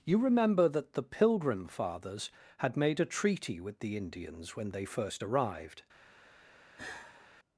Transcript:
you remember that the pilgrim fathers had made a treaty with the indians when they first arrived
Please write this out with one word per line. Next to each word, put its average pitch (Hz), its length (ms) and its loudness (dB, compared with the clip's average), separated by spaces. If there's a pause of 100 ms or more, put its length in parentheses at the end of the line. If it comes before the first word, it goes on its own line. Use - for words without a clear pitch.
you 170 140 4
remember 220 500 6
that 151 260 -2
the 135 100 0
pilgrim 147 640 2
fathers 92 640 -6 (260)
had 127 180 0
made 147 240 2
a 170 60 2
treaty 175 540 -2
with 98 200 -10
the 104 180 -4
indians 82 580 -10
when 104 160 -6
they 98 140 -6
first 101 380 -4
arrived 101 640 -2 (1700)